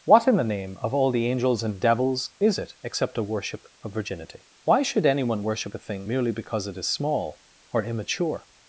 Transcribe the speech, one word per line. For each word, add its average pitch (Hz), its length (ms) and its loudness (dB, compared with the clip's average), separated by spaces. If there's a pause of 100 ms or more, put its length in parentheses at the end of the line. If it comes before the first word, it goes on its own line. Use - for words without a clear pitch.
What, 220 240 8
in 247 80 6
the 147 80 4
name 98 380 -2
of 110 120 0
all 135 180 4
the 117 160 2
angels 123 340 2
and 107 180 -4
devils, 123 600 2
is 208 180 2
it - 160 -8 (100)
except - 360 -4
a 110 40 0
worship 104 440 -6 (160)
of 107 100 -10
virginity? 98 520 -8 (180)
Why 208 180 4
should 220 240 0
anyone 127 380 2
worship 107 320 -4
a 101 40 -10
thing 98 300 -8
merely 120 240 0
because 101 360 -4
it 95 100 -8
is 90 100 -6
small 131 540 -4 (300)
or 110 120 0
immature? 117 640 -4 (200)